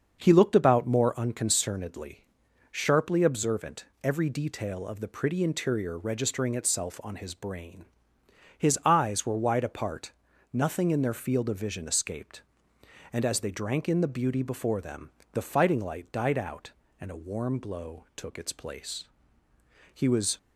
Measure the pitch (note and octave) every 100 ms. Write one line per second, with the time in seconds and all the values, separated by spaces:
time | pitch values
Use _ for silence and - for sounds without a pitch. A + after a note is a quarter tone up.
0 | _ _ - E3+ G3+ G3+ C#3 A#2+ B2 B2
1 | A#2+ - A#2 A2+ A2 - - G2 F2 D2+
2 | D2 D2 _ _ _ _ _ - - D3
3 | D#3 F3 E3+ B2 A2+ A2 D#2 - - _
4 | C3 D3 D#3 C3 D3+ - G#2 F#2 F#2+ G2+
5 | G#2+ - D3 F3+ E3+ D3 - A#2 F2+ E2+
6 | G#2 A2 C3 - B2+ A#2+ - - F2 -
7 | G#2+ G2 F#2+ F2+ G2+ F#2 E2+ - - _
8 | _ _ _ _ - _ D#3 C#3 D#3+ E3
9 | A2+ G#2 A#2+ A2 A#2 A#2+ A#2+ - G2+ D#2+
10 | - _ _ _ _ A#2+ D3+ - F3 D3+
11 | B2+ A2 - B2+ A#2 G2+ G#2+ F#2+ D#2 -
12 | - D#2 - - _ _ _ _ - -
13 | - A#2 A#2+ A2 G#2 F2+ G#2 C#3 D#3+ E3+
14 | E3 B2+ B2+ B2+ B2+ B2 A#2+ G#2 E2+ D2
15 | D2+ _ _ - - C#3 F3+ C#3 F#2 E2
16 | - A2+ B2 C#3 F2+ D2 - _ _ _
17 | F#2 E2 F2 G#2+ B2 B2+ A2+ F2+ E2 E2
18 | _ - E2 E2 E2 - D#2+ C#2 - -
19 | - _ _ _ _ _ _ _ - -
20 | C3+ A#2+ G2+ - _